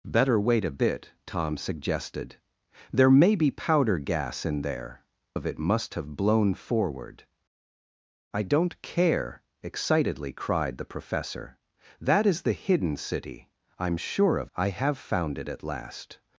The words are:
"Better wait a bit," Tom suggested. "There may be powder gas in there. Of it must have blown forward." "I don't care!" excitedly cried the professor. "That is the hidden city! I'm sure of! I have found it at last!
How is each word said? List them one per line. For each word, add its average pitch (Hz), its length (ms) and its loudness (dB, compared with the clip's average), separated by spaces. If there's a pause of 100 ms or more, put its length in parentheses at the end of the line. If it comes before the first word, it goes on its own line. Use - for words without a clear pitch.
"Better 117 360 4
wait 107 260 2
a 80 60 0
bit," 71 400 -2 (160)
Tom 80 300 -2
suggested. 76 800 -6 (540)
"There 131 200 6
may 170 240 8
be 156 160 2
powder 123 480 2
gas 71 460 -4
in 73 180 0
there. 62 400 -8 (300)
Of 73 140 -4
it 71 100 -4
must 92 380 -2
have 76 220 -6
blown 101 380 2
forward." 67 720 -4 (1080)
"I 107 100 -2
don't 151 400 0
care!" 107 580 0 (220)
excitedly 85 720 -2
cried 76 460 -2
the 67 60 -6
professor. - 720 -8 (440)
"That 175 260 2
is 170 160 0
the 117 100 2
hidden 90 440 0
city! 67 520 -8 (300)
I'm 87 180 0
sure 170 400 2
of! 65 180 -4
I 95 140 0
have 135 280 -2
found 78 400 -2
it 71 120 -8
at 69 140 -8
last! 65 540 -10 (220)